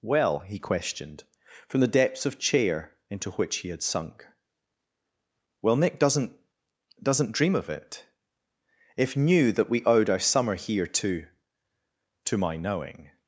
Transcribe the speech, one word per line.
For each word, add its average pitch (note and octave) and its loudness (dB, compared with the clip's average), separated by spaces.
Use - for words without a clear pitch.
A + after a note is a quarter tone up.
"Well?" A2 2
he F#2 -10
questioned, - -6
from C3 0
the B2+ 4
depths C3 2
of C3+ -4
chair F2+ 0
into G2+ -8
which - -2
he F#2 -8
had E2 -8
sunk. - -6
"Well, A2+ 4
Nick E3+ 0
doesn't... C#3+ 2
doesn't C3+ 0
dream E3+ 0
of F#2 -4
it. - -10
If C3+ 0
knew C#3+ 4
that F#2+ 0
we A#2 -2
owed A2 6
our F#2+ 2
summer A#2 0
here F#2 -2
to... F2+ -4
to A#2 0
my E2+ -2
knowing...." E2+ -8